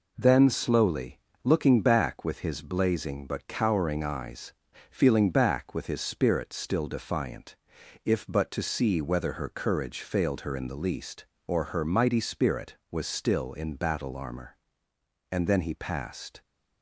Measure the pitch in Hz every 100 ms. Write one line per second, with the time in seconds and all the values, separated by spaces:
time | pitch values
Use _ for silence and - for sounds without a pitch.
0 | _ - 127 131 135 - - 117 104 73
1 | 64 - _ _ 127 160 143 120 107 117
2 | 73 - 82 76 82 73 73 90 92 85
3 | 76 69 67 69 - - 110 104 82 76
4 | 76 71 60 60 - _ _ - - -
5 | 131 110 101 135 117 67 - 80 - 76
6 | - - 123 80 - - - 87 76 71
7 | - 82 67 55 - - _ - - -
8 | - 110 - 104 - - - - 120 87
9 | 71 87 80 69 71 - 117 87 65 -
10 | - 104 82 69 73 67 64 69 92 65
11 | - - - _ - 85 78 87 78 98
12 | 123 117 - - 120 64 50 - _ 82
13 | 73 - 123 90 65 67 80 71 85 76
14 | 69 65 65 62 60 _ _ _ _ _
15 | _ _ _ 92 87 101 82 - - 80
16 | 62 - - - _ _ _ _